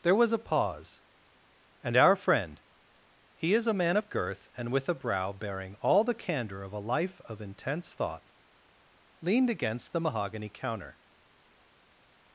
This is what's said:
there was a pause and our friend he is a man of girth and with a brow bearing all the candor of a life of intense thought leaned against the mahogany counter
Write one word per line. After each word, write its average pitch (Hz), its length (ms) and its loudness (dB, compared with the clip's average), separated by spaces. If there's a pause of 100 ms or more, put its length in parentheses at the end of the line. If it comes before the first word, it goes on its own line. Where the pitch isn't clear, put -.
there 180 120 6
was 226 160 4
a 220 80 0
pause 104 600 -2 (800)
and 120 120 -2
our 151 200 8
friend 101 460 0 (760)
he 170 180 0
is 226 140 2
a 208 120 0
man 175 180 2
of 214 140 0
girth 95 460 -4
and 120 160 -4
with 135 180 0
a 170 60 0
brow 101 380 -2
bearing 98 480 -6
all 160 220 4
the 226 100 -2
candor 113 480 -4
of 98 100 -8
a 104 140 -6
life 156 400 -2
of 107 160 -10
intense 135 540 -8
thought 82 360 -6 (920)
leaned 233 280 2
against 120 440 -4
the 165 80 0
mahogany 107 480 -2
counter 110 500 -8 (1400)